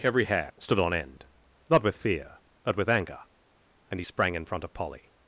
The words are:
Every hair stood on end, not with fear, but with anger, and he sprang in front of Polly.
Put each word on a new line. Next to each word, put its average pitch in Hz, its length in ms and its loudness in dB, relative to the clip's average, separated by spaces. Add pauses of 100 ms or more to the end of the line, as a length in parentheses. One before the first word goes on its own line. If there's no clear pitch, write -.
Every 123 220 4
hair 85 320 0
stood - 220 2
on 87 160 2
end, 67 320 -8 (420)
not 160 140 6
with 104 120 2
fear, 82 440 -4 (240)
but 113 120 -2
with 101 140 0
anger, 95 300 0 (720)
and 95 80 -6
he 87 60 -8
sprang 92 320 0
in 82 100 -6
front 90 180 -6
of 90 100 -12
Polly. 71 380 -10 (160)